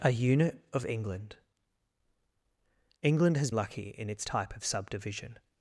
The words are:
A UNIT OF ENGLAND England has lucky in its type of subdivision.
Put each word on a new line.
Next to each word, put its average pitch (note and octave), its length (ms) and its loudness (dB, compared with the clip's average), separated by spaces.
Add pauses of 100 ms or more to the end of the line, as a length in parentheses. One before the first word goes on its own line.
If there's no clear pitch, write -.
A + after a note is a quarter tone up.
A C#3 60 6
UNIT B2+ 640 2
OF B2+ 140 -2
ENGLAND G#2+ 480 -6 (1700)
England D#3 340 6
has C#3 140 0
lucky G2+ 380 -4
in A2 180 -8
its G#2 160 -6
type - 340 -4
of G#2+ 80 -12
subdivision. G#2 760 -6 (200)